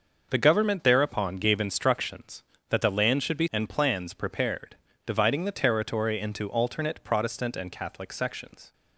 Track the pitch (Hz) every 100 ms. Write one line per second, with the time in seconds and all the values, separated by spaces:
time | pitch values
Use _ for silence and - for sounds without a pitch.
0 | _ _ _ 131 147 180 214 196 127 127
1 | 143 - 95 92 107 104 101 - 131 123
2 | - - - - _ _ _ 113 107 98
3 | 107 135 - 151 165 107 107 - 147 98
4 | 87 - 98 - 123 90 - - _ _
5 | - 110 107 147 190 - 127 110 107 110
6 | 110 107 107 104 104 117 120 - 151 -
7 | - 107 113 - 123 - 90 - 90 -
8 | 95 - 127 - - - - _ _